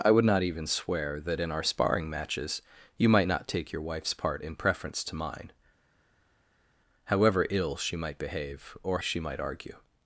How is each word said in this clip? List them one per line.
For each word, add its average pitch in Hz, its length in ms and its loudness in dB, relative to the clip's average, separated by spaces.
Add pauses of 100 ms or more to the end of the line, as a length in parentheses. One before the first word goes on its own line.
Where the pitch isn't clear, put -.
I 107 80 8
would 113 140 8
not 101 160 6
even 80 240 -2
swear 76 560 -2
that 82 180 -4
in 82 120 -2
our 78 120 -4
sparring - 460 0
matches, - 520 -6 (360)
you 117 100 4
might 104 200 8
not 87 200 0
take - 240 -4
your 78 100 -4
wife's 80 340 -6
part - 280 -2
in 78 140 -8
preference - 500 -2
to - 100 -8
mine, 80 360 -6 (1500)
however 98 440 4
ill 87 280 0
she - 180 -4
might 80 220 -6
behave, 71 680 -8
or 90 160 0
she - 200 -4
might 73 200 -6
argue. 69 340 -8 (320)